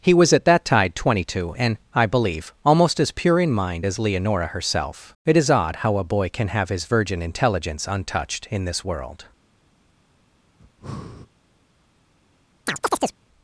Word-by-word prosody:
He 180 -1 +6
was 175 -2 +7
at 155 - +5
that 170 0 +6
tide 95 -6 +3
twenty 110 -9 +1
two 85 +1 -6
and, 120 -3 0 0.2
I 120 -1 +4
believe, 100 -9 -2
almost 155 +2 +5
as - - +2
pure 175 -1 +2
in 170 -5 +1
mind 90 -5 -3
as 100 -2 -3
Leonora 100 -4 -1
herself. - - -4
It 160 +1 +5
is 155 - +3
odd 80 +1 +2
how 110 +3 -1
a 100 - -2
boy 95 +1 -1
can 110 +4 -4
have 100 -2 -2
his 95 -4 -4
virgin 100 -5 -1
intelligence 85 -3 -2
untouched 95 -1 -5
in 100 -4 -4
this 85 +1 -4
world. 80 -10 -9
100 Hz, 145 wpm, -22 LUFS, 90-125 Hz, 0.2 s, was